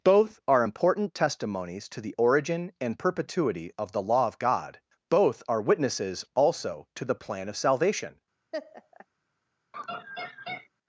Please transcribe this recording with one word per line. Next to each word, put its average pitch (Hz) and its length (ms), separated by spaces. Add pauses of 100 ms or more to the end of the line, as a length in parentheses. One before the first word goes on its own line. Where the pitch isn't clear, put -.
Both 202 440
are 127 160
important 180 520
testimonies 101 760
to - 120
the 107 160
origin 151 600
and 117 180
perpetuity 139 800
of 104 140
the 104 120
law 117 260
of - 100
God. 104 400 (300)
Both 170 400
are 113 120
witnesses 113 640 (100)
also 123 600
to - 80
the 120 160
plan 95 300
of 104 80
salvation. 135 640 (2750)